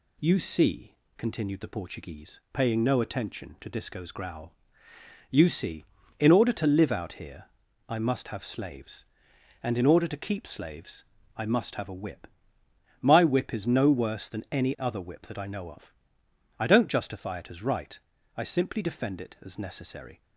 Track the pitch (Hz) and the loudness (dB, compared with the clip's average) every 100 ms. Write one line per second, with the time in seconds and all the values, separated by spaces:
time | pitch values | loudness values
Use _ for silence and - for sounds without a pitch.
0 | _ _ 156 185 - - 139 - - _ | _ _ 2 2 2 2 2 2 -12 _
1 | _ - 117 113 101 95 - 110 90 - | _ -6 -6 -4 -6 -6 -6 -8 -8 -10
2 | 90 76 76 - _ - 131 113 120 131 | -12 -14 -16 -20 _ 0 0 2 2 2
3 | 113 131 110 - - - - 110 - 95 | 0 -4 -6 -8 -16 -14 -8 -8 -8 -10
4 | 90 - 92 80 82 _ _ _ - - | -10 -10 -10 -10 -16 _ _ _ -20 -20
5 | - - _ 131 170 - 92 78 - _ | -20 -20 _ 4 4 2 -6 -8 -14 _
6 | _ _ 147 180 233 233 147 151 147 101 | _ _ 6 8 6 2 2 4 4 2
7 | 85 - 76 67 - _ _ _ - 113 | -4 -10 -12 -12 -18 _ _ _ -8 -2
8 | 113 120 - 101 - - 95 69 - - | -2 -2 -6 -10 -10 -10 -10 -10 -16 -20
9 | _ _ _ _ _ _ 120 120 131 170 | _ _ _ _ _ _ -2 4 6 6
10 | 165 147 - 202 - - 82 76 - - | 4 -6 -6 -6 -6 -10 -10 -10 -14 -18
11 | _ _ _ - 110 117 - - 101 92 | _ _ _ -8 -2 -2 -2 -8 -8 -8
12 | 101 - - _ _ _ _ _ _ _ | -10 -10 -20 _ _ _ _ _ _ _
13 | 127 160 165 131 - 117 113 123 143 131 | 6 8 8 2 0 -4 2 4 4 4
14 | 110 110 - 110 - 139 131 139 127 101 | 0 -2 -6 -8 -4 -2 0 0 -4 -4
15 | 87 82 - 101 98 98 87 73 - _ | -10 -12 -12 -8 -8 -8 -10 -14 -20 _
16 | _ _ _ _ _ _ 113 208 175 131 | _ _ _ _ _ _ 6 6 6 -2
17 | - 101 101 90 - 87 113 107 73 - | -2 -8 -8 -8 -10 -8 -2 -4 -4 -18
18 | _ _ _ - 117 - 180 220 170 - | _ _ _ -8 -4 -2 -2 -4 -6 -6
19 | 107 90 90 - 95 - 95 - - - | -8 -6 -10 -14 -14 -10 -8 -10 -12 -14
20 | 64 - _ | -14 -20 _